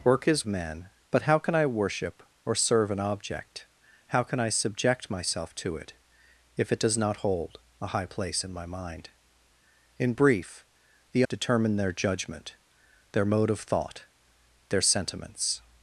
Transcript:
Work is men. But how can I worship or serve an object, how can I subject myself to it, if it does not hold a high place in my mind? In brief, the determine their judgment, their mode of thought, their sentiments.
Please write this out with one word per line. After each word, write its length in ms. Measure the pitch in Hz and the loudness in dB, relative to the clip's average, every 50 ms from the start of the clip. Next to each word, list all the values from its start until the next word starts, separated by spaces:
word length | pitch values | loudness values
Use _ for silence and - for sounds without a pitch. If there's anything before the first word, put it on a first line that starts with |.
| - | 6
Work 240 | 123 131 135 - | 4 4 4 4
is 200 | 165 156 143 - | 2 0 2 0
men. 440 | 110 101 92 85 80 78 82 90 - _ _ _ _ | -4 -4 -4 -4 -6 -10 -12 -12 -16 _ _ _ _
But 120 | - 127 | 0 2
how 140 | - 151 156 | 4 4 2
can 180 | 156 - - 170 | 4 2 0 2
I 120 | 160 156 | 2 2
worship 560 | 139 120 107 101 92 - - 92 87 - - - _ _ _ _ | 2 2 0 0 0 -2 -4 -6 -6 -8 -10 -20 _ _ _ _
or 80 | - 113 | -2 0
serve 360 | - - - 120 113 107 101 | 0 2 4 4 4 4 2
an 80 | 104 98 | 0 -2
object, 680 | 101 101 104 101 - - 80 78 - _ _ - - _ _ _ _ - - _ _ - | 0 -2 -2 -4 -6 -8 -8 -8 -8 _ _ -18 -18 _ _ _ _ -20 -20 _ _ 0
how 140 | - 127 | 0 0
can 160 | 120 - - 127 | 0 0 -2 -2
I 100 | 117 113 | 0 0
subject 600 | - - - 110 107 - - 123 127 - - - | 0 0 -2 -2 -2 2 2 2 2 2 -2 -8
myself 440 | 104 90 85 - - 87 82 - - | -6 -4 -4 -4 -4 -4 -6 -8 -10
to 200 | - - 98 82 | -8 -6 -6 -6
it, 180 | 76 82 - - _ _ _ _ _ _ - - _ _ _ _ | -6 -10 -14 -20 _ _ _ _ _ _ -20 -20 _ _ _ _
if 160 | - 110 - | -4 0 0
it 60 | 120 - | 0 2
does 200 | - 113 110 113 | 2 0 2 2
not 200 | 110 104 104 - | 0 0 0 0
hold 420 | - 104 92 85 78 - - - _ _ _ _ | 0 0 0 0 -2 -8 -10 -20 _ _ _ _
a 80 | 101 101 | -8 -4
high 180 | - 104 92 | -4 -4 -4
place 380 | - - - 98 87 78 - - | -4 -6 -6 -4 -4 -4 -4 -6
in 80 | 95 | -6
my 140 | 90 87 85 | -10 -10 -10
mind? 440 | 85 90 92 92 87 82 82 80 - _ _ _ _ _ _ _ _ _ _ _ _ _ _ _ _ _ - | -10 -10 -8 -8 -10 -10 -12 -14 -18 _ _ _ _ _ _ _ _ _ _ _ _ _ _ _ _ _ 0
In 140 | 131 123 | 0 0
brief, 540 | 117 117 139 143 120 95 82 - - - - _ _ _ _ _ _ _ _ _ | 4 6 6 6 6 4 -2 -8 -16 -20 -20 _ _ _ _ _ _ _ _ _
the 120 | - 123 127 | 2 2 2
determine 480 | - - 107 - - 123 113 113 110 107 | 2 0 -4 0 2 2 4 4 2 2
their 160 | 101 101 95 | 2 0 0
judgment, 640 | 87 - - 101 95 90 - - - - - - - _ _ _ _ _ _ _ _ _ _ _ | 0 0 0 0 0 -2 -4 -10 -10 -12 -14 -18 -20 _ _ _ _ _ _ _ _ _ _ _
their 140 | - 110 101 | 0 0 2
mode 240 | 104 104 107 110 107 | 4 4 4 4 2
of 100 | 107 - | 0 -2
thought, 460 | - - 107 87 71 - - - - _ _ _ _ _ _ _ _ _ _ _ _ _ | -2 -2 0 0 0 -4 -10 -16 -20 _ _ _ _ _ _ _ _ _ _ _ _ _
their 120 | - 95 | 0 2
sentiments. 840 | - - - 104 87 - - 85 82 - - - - - - - - _ _ _ | 2 2 2 2 -2 -4 -8 -10 -12 -14 -8 -6 -4 -4 -4 -6 -8 _ _ _